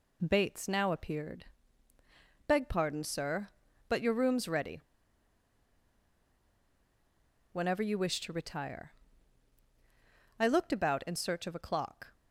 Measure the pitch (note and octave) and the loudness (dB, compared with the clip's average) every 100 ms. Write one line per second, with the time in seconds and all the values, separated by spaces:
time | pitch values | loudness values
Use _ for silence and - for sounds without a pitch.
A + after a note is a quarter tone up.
0 | _ _ E3+ G3 F#3+ - - G3 G3 D#3+ | _ _ 2 4 4 -2 -4 0 0 -2
1 | - D3+ D3+ - - - _ _ _ _ | -4 -6 -6 -12 -16 -20 _ _ _ _
2 | _ - - _ - D4 C4 F3 D#3 D3+ | _ -20 -20 _ 2 4 4 0 0 -2
3 | D3+ - C#3+ F3 G#3 _ _ _ _ A#3 | -4 -2 -2 -2 -6 _ _ _ _ 0
4 | A#3 A3+ B3+ B3+ F#3 D#3+ C3+ E2+ _ _ | 2 2 2 2 0 -2 -2 -10 _ _
5 | _ _ _ _ _ _ _ _ _ _ | _ _ _ _ _ _ _ _ _ _
6 | _ _ _ _ _ _ _ _ _ _ | _ _ _ _ _ _ _ _ _ _
7 | _ _ _ _ _ F3+ F3 F#3 G#3+ G#3 | _ _ _ _ _ -2 0 2 0 0
8 | F#3 - - E3 - E3 C3+ - - - | 0 -2 -4 -8 -6 -8 -6 -8 -14 -20
9 | - - _ _ _ _ _ _ _ _ | -20 -20 _ _ _ _ _ _ _ _
10 | _ - _ - A3+ D#4 - A3 D#3+ C#3 | _ -20 _ 0 4 4 2 0 2 2
11 | - F3 - E3+ - E3 - E3 C#3 - | -2 -4 -2 -4 -6 -10 -4 -2 -2 -10
12 | - _ _ | -20 _ _